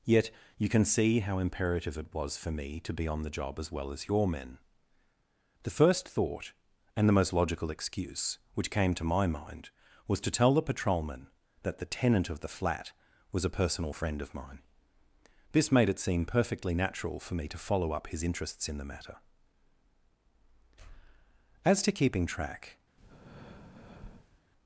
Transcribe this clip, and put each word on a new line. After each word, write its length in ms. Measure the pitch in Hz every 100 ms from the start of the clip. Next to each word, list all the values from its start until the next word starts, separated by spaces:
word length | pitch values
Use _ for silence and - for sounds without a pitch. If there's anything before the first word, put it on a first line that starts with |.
Yet, 280 | - 113 - - - -
you 120 | 107
can 160 | 117
see 340 | 104 - 110 113
how 180 | 101 95
imperative 600 | 92 - 90 87 85 78
it 160 | 76
was 240 | 78 73 -
for 140 | -
me 280 | 78 69 80
to 120 | -
be 140 | 82 80
on 160 | 78
the 60 | 76
job 300 | 76 69 69
as 120 | 76
well 200 | 73 69
as 160 | 65 -
your 200 | 104 101
men. 300 | 76 65 64 _ _ _ _ _ _ _ _ _ _
The 60 | 117
first 380 | - 160 185 -
thought, 440 | - 80 - - _ _ _ _
and 120 | - 107
the 60 |
most 200 | 98 90
logical 360 | 87 85 85 82
excuse, 720 | 78 - - 87 69 - - _
which 160 | - 92
came 220 | 104 92
to 80 | 87
my 240 | 82 87 95
mind, 420 | 73 78 76 - _ _ - -
was 120 | 101
to 100 | -
tell 220 | - 123
the 80 | 143
patrolman 680 | 156 - - 90 78 65 67 _ _ _
that 140 | 95 -
the 80 |
tenant 440 | - - 123 107 85
of 100 | 78
the 80 | 80
flat 460 | - 90 80 - _ _ _ _
was 140 | 95
a 40 | 87
personal 440 | - 90 - 80
friend 300 | - 82 73
of 120 | 71
mine. 260 | 69 65 67 _ _ _ _ _ _ _ _ _
This 200 | 156 151
made 180 | 131 104
it 100 | 92
seem 240 | - 87
perfectly 500 | 85 120 117 - 95
natural 460 | 85 95 - 85 76
for 140 | -
me 140 | 87 76
to 100 | 82
follow 340 | - 101 82
up 160 | 76 -
his 160 | 80
interests 440 | 85 87 78 - -
in 100 | 73
the 60 |
matter. 340 | 71 - - - _ _ _ _ _ _ _ _ _ _ _ _ _ - _ - - - - - _ _ _ _
As 180 | - 196
to 100 | -
keeping 340 | 196 131 95 85
track 540 | - 73 - - - _ _ - - - - - - - - - - - - _ _ _ _